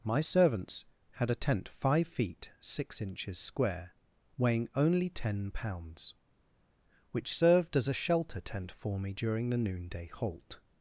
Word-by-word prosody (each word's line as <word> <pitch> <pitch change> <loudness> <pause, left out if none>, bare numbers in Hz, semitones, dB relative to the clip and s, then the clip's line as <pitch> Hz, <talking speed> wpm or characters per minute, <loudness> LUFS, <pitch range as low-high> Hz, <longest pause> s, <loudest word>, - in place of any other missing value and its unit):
My 115 +5 +1
servants 155 - +4 0.3
had 120 - -2
a 120 - +2
tent 140 +2 -1
five 150 +5 +2
feet 115 - -5
six - - +1
inches 95 -2 -5
square, 90 0 +1 0.4
weighing 120 -1 +1
only 175 +6 +3
ten 100 - -4
pounds, 85 -8 -7 1.0
which - - +2
served 170 -2 +6
as 135 - +2
a 140 - +1
shelter 165 0 0
tent 95 -3 -8
for 100 0 -6
me 100 0 -5
during 115 +3 -1
the 120 - 0
noonday 90 -6 -5
halt. - - -8
115 Hz, 145 wpm, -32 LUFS, 95-145 Hz, 1.0 s, served